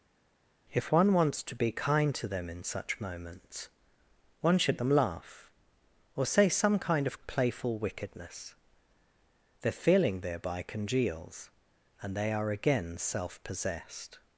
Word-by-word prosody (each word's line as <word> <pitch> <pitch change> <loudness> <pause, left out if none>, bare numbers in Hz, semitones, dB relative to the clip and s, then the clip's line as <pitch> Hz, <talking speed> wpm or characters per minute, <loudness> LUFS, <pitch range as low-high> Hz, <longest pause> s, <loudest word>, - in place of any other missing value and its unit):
If - - -2
one 185 +5 +7
wants 165 -5 +3
to 130 - -8
be 115 -2 0
kind 145 +3 +2
to 115 - -4
them 90 -3 -5
in 85 +1 -11
such - - -4
moments 85 -1 -10 0.7
one 175 +3 +5
should 135 -6 +2
them 125 +3 0
laugh, 130 - 0 0.7
or 135 - 0
say 205 +8 +6
some 205 +3 +4
kind 160 -7 0
of - - -8
playful 125 -3 -1
wickedness: 105 - -8 1.1
their - - 0
feeling 170 - +3
thereby 90 +1 -5
congeals, 105 -2 -3 0.5
and 100 -1 -7
they 105 +1 -1
are 105 0 -1
again 105 - 0
self - - -4
possessed. - - -7
120 Hz, 135 wpm, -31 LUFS, 95-150 Hz, 1.1 s, one